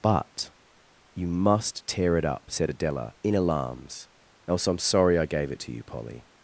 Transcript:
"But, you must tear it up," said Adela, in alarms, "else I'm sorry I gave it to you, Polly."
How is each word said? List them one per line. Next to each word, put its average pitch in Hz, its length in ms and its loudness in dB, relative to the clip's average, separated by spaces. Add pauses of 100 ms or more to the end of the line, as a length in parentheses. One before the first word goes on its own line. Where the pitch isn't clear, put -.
"But, - 500 0 (600)
you 90 140 -4
must 101 580 0
tear 87 320 2
it 80 80 0
up," - 260 -4
said 78 220 -2
Adela, 69 540 -4
in 104 120 2
alarms, 67 760 -2 (380)
"else 90 200 0
I'm 87 120 0
sorry 90 400 4
I 80 80 2
gave 73 240 -2
it 62 100 -8
to 58 120 -10
you, 58 100 -10
Polly." 57 440 -12 (160)